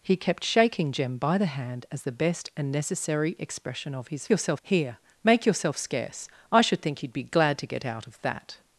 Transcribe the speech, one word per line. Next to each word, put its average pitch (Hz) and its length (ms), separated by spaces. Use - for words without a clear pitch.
He 185 160
kept - 260
shaking 226 480
Jem 127 260
by 151 200
the 202 80
hand 123 460
as 147 120
the 139 80
best 160 460
and 143 140
necessary 151 680
expression - 560
of 127 140
his - 200
yourself. 165 320
"Here! 147 360
make 233 220
yourself 170 320
scarce! - 500
I 226 100
should 202 200
think 143 200
you'd 131 120
be 127 100
glad 147 360
to 139 60
get 127 200
out 113 220
of - 140
that!" - 380